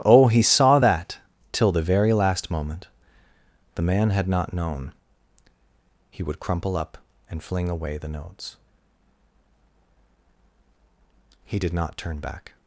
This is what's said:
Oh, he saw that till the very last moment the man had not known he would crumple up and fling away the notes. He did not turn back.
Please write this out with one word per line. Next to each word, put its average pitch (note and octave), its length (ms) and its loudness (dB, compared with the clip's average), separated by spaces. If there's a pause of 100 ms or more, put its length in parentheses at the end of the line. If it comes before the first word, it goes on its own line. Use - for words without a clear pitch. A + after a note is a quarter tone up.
Oh, B2 240 8
he A#2 140 4
saw C3+ 380 4
that G2 400 0 (340)
till G#2+ 200 2
the E2+ 100 0
very G2+ 320 2
last F#2+ 360 0
moment D#2 380 -6 (880)
the - 60 -4
man G2 300 0
had G2 160 0
not F2+ 260 -2
known D#2+ 400 -6 (1160)
he - 140 -10
would - 160 -6
crumple F2+ 380 -4
up D#2+ 220 -6 (320)
and D#2+ 120 -10
fling F2+ 280 -4
away D#2 280 -6
the D2+ 100 -10
notes. D2+ 480 -14 (3000)
He - 140 -6
did F2 160 -2
not E2+ 240 -4
turn D#2+ 200 -8
back. C#2 340 -12 (140)